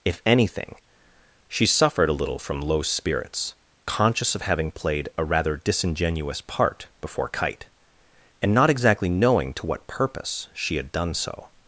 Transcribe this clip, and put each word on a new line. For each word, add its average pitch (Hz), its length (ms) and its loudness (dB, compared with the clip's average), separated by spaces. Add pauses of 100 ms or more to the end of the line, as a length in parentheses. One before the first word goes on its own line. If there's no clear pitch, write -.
If - 220 -2
anything, 113 500 2 (720)
she - 180 0
suffered 104 440 4
a 78 40 2
little 67 260 -2
from 71 220 -6
low 78 200 0
spirits, - 720 -4 (320)
conscious - 500 0
of 107 60 -6
having 80 300 0
played 73 460 -4
a 82 60 -2
rather 78 340 0
disingenuous 80 840 -2
part - 460 -2 (140)
before - 280 -4
Kite, - 360 -4 (760)
and 101 120 4
not 131 160 6
exactly 117 400 2
knowing 90 460 4
to - 120 -6
what - 200 -4
purpose - 640 -6
she - 240 -4
had 67 160 -6
done 85 220 -2
so. - 340 -8 (180)